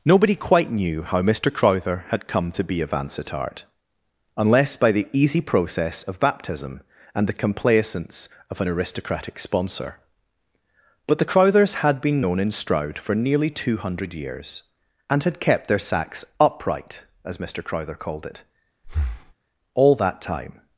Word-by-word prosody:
Nobody 200 Hz, +6 st, +6 dB
quite 175 Hz, -5 st, +2 dB
knew 85 Hz, -8 st, -3 dB
how 90 Hz, +1 st, -1 dB
Mister 110 Hz, +4 st, +2 dB
Crowther 90 Hz, -1 st, +1 dB
had -, -, -4 dB
come 85 Hz, -2 st, -2 dB
to 100 Hz, -, +1 dB
be 90 Hz, -2 st, -4 dB
a 80 Hz, -, -3 dB
Vansittart, 70 Hz, 0 st, -4 dB, 0.7 s
unless 125 Hz, +7 st, +5 dB
by 115 Hz, -, +4 dB
the 105 Hz, -1 st, -1 dB
easy 150 Hz, +4 st, +4 dB
process 85 Hz, -, +1 dB
of -, -, -9 dB
baptism 65 Hz, -1 st, -3 dB, 0.3 s
and 105 Hz, 0 st, 0 dB
the -, -, -6 dB
complaisance 110 Hz, -3 st, +1 dB, 0.2 s
of -, -, -10 dB
an 100 Hz, -, -2 dB
aristocratic 90 Hz, 0 st, -3 dB
sponsor; 90 Hz, +1 st, 0 dB, 1.1 s
but 150 Hz, +1 st, +1 dB
the 160 Hz, -, 0 dB
Crowthers 195 Hz, -1 st, +5 dB
had 145 Hz, -3 st, +2 dB
been 145 Hz, -2 st, 0 dB
known 90 Hz, -7 st, -1 dB
in 100 Hz, +2 st, -1 dB
Stroud 75 Hz, -7 st, +2 dB
for 105 Hz, -, -3 dB
nearly 145 Hz, +7 st, +1 dB
two 125 Hz, -7 st, -1 dB
hundred 95 Hz, -2 st, -7 dB
years, 75 Hz, -5 st, -6 dB, 0.4 s
and 140 Hz, +1 st, +1 dB
had 175 Hz, -, -3 dB
kept -, -, +1 dB
their -, -, +1 dB
sacks -, -, +3 dB
upright, -, -, 0 dB, 0.2 s
as -, -, -8 dB
Mister -, -, -5 dB
Crowther -, -, -7 dB
called 75 Hz, -1 st, -9 dB
it, -, -, -14 dB, 1.3 s
all 140 Hz, +2 st, +7 dB
that 95 Hz, -7 st, -2 dB
time. -, -, -7 dB
105 Hz, 155 wpm, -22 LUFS, 90-140 Hz, 1.3 s, all